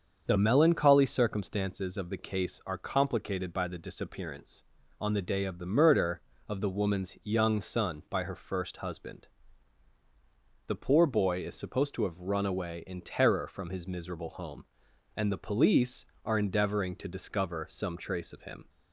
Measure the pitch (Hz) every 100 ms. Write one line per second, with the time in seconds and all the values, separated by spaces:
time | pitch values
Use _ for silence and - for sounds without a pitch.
0 | _ _ - 101 107 131 165 165 147 143
1 | 139 - 117 107 - 101 95 - 95 98
2 | 90 92 - 95 90 - - 95 - 139
3 | 143 113 - 95 90 95 90 87 87 -
4 | 92 - 85 71 - - _ - _ _
5 | 104 104 90 98 95 87 90 113 160 113
6 | 87 87 _ - - 101 101 95 104 98
7 | 92 - 104 110 110 107 - 120 98 76
8 | - 95 90 90 - 95 90 - 92 85
9 | 58 52 - _ - - _ _ _ _
10 | _ _ _ _ _ _ - - - 147
11 | 160 110 95 90 82 - 98 127 147 -
12 | 98 82 90 101 101 92 87 85 87 90
13 | - - 131 92 73 - 87 92 87 90
14 | 85 82 82 - 82 73 - _ _ _
15 | _ - 104 98 - 104 180 165 127 -
16 | - _ - 110 104 104 104 104 92 92
17 | 95 90 - 104 92 85 78 - 98 87
18 | - 90 - - - 50 - _ _